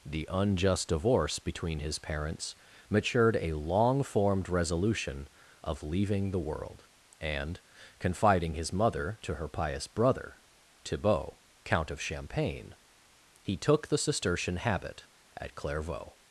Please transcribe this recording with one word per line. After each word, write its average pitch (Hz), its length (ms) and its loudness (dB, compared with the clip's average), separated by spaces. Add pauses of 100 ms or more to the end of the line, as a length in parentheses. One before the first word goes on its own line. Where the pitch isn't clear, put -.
The 76 260 -4
unjust 92 580 2
divorce 85 500 2
between 82 400 -4
his 76 200 -4
parents 76 560 -6 (340)
matured 113 480 4
a 82 160 0
long 104 500 2
formed 101 460 2
resolution 87 800 0 (340)
of 80 200 -4
leaving 98 480 0
the 92 80 0
world; - 480 -6 (320)
and, 76 400 -4 (400)
confiding 87 560 4
his 80 180 -4
mother 95 480 0
to 85 140 -6
her 76 120 -6
pious 73 380 -4
brother, - 520 0 (460)
Thibault, 76 540 0 (280)
Count 82 260 2
of 71 100 -8
Champagne, 95 760 -6 (680)
he 101 120 -2
took - 340 2
the 147 80 2
Cistercian - 600 0
habit - 480 -2 (320)
at - 160 -10
Clairvaux. 78 600 -6 (160)